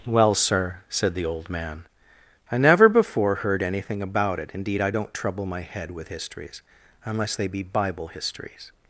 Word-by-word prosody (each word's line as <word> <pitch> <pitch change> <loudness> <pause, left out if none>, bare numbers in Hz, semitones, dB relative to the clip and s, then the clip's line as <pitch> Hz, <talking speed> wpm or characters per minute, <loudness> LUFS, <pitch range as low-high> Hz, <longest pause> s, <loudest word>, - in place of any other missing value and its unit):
"Well, 115 -3 +5
sir," 95 -2 +2
said 95 - 0
the 90 -1 -4
old 80 0 -6
man, 80 -1 -7 0.7
"I 120 - 0
never 165 - +9
before 205 - +3
heard 100 -1 -1
anything 100 +2 -4
about 100 -1 -1
it, - - -10
indeed 100 +2 -3
I 100 0 +1
don't 105 -1 -4
trouble 100 0 -4
my 90 -1 -6
head 90 +1 -10
with 80 -2 -12
histories, - - -10 0.4
unless 110 -1 -3
they 100 -3 -2
be 100 +1 -6
Bible 95 -3 -3
histories." - - -9
100 Hz, 175 wpm, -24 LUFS, 90-105 Hz, 0.7 s, never